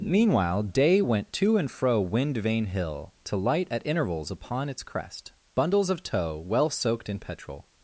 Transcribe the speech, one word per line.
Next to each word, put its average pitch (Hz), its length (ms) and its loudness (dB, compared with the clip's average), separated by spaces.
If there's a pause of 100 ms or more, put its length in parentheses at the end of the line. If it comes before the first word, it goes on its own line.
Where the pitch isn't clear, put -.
Meanwhile 113 600 4
Day 143 380 4
went 117 320 0
to 214 240 2
and 147 120 0
fro 123 300 2
Wind 120 380 0
Vane 110 260 0
Hill 85 480 -4 (120)
to - 120 -4
light 135 340 0
at 117 160 -4
intervals 98 440 -2
upon 127 400 -6
its 127 120 -10
crest - 520 -10 (200)
bundles 180 360 2
of 180 120 -2
tow 82 360 -2
well 107 320 0
soaked - 400 -2
in 98 100 -4
petrol. - 460 -12 (180)